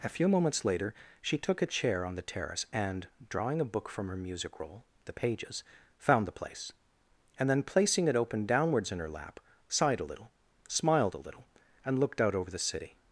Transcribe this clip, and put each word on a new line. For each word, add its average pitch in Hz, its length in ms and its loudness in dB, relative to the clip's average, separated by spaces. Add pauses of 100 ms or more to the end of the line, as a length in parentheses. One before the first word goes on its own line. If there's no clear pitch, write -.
A - 60 -4
few - 180 0
moments 180 380 2
later 101 280 0 (280)
she - 160 0
took - 240 0
a - 60 2
chair 92 380 0
on 90 100 -6
the 87 80 -6
terrace 85 500 -6
and 95 340 -2 (220)
drawing 131 320 -2
a 127 100 -4
book 107 160 -2
from 101 200 -6
her 92 100 -6
music 90 440 -8
roll, 80 260 -12 (220)
the - 60 -10
pages, - 520 -4 (320)
found 113 300 4
the - 120 -12
place, - 320 -12 (680)
and 135 120 0
then 135 140 4
placing 190 440 4
it 135 80 4
open 113 320 0
downwards 127 460 2
in 90 60 -4
her 80 100 -6
lap, 78 320 -12 (260)
sighed 143 320 2
a 78 60 -4
little, 90 240 -12 (380)
smiled 147 480 4
a 69 80 -12
little, 71 220 -14 (380)
and 131 140 0
looked 135 240 2
out 101 140 4
over 90 160 -2
the 90 80 -8
city. - 380 -6 (140)